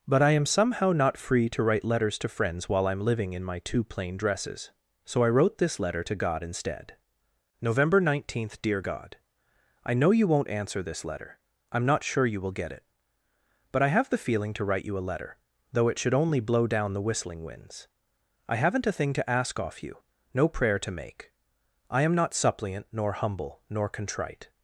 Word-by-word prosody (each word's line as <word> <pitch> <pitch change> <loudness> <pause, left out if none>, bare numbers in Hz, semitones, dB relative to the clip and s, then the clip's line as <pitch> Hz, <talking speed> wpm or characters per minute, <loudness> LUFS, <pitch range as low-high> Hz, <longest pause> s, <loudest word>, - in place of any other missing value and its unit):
But 135 0 +5
I 145 +1 +8
am 150 -1 +4
somehow 195 +4 +4
not 135 -6 +3
free 120 -3 +2
to 115 -1 -1
write 110 -1 +2
letters 110 -2 +1
to - - -2
friends 95 -5 -3
while 95 -1 +2
I'm 95 +1 -2
living 110 -4 0
in 90 +1 -7
my 90 -1 -6
two 120 +6 -1
plain 95 -3 -7
dresses. 100 0 -3 0.3
So 120 - +2
I 115 - +5
wrote 135 - +4
this 175 -3 0
letter 85 -1 -2
to 105 - -4
God 85 -4 -2
instead: 85 0 -7 0.7
November 140 +11 +5
nineteenth. 145 - -1
Dear 105 -3 0
God: 95 - -8 0.7
I 120 - -1
know 145 +9 +6
you 220 -1 +5
won't 145 - +2
answer 105 -2 -4
this 80 -1 -7
letter. - - -10 0.3
I'm 120 +1 0
not 150 +2 +4
sure 130 -3 +2
you 105 -4 -4
will 95 0 -4
get 90 -4 -6
it. - - -15 0.9
But 130 - +1
I 140 - +6
have 240 - +3
the 245 - 0
feeling 105 -3 -1
to 105 - -4
write 95 -1 -1
you 100 -2 -4
a 95 0 -6
letter, - - -8 0.3
though 115 0 +4
it - - -3
should 125 - 0
only 150 0 +3
blow 115 +1 +2
down 105 -3 0
the 100 - -3
whistling 90 -6 -3
winds. 80 - -14 0.6
I - - -1
haven't 255 -2 +2
a 215 - +3
thing 145 -6 -1
to 145 -2 -2
ask 125 +1 0
off - - -8
you: - - -12 0.3
no 150 +5 +4
prayer 105 -10 +1
to 95 - -6
make. 85 -7 -12 0.6
I 125 - +2
am 160 +3 +4
not 170 -1 +2
suppliant 100 -1 0
nor 105 -2 -2
humble 100 -3 -5
nor 105 -1 -2
contrite. 105 0 -7
115 Hz, 205 wpm, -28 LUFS, 100-140 Hz, 0.9 s, I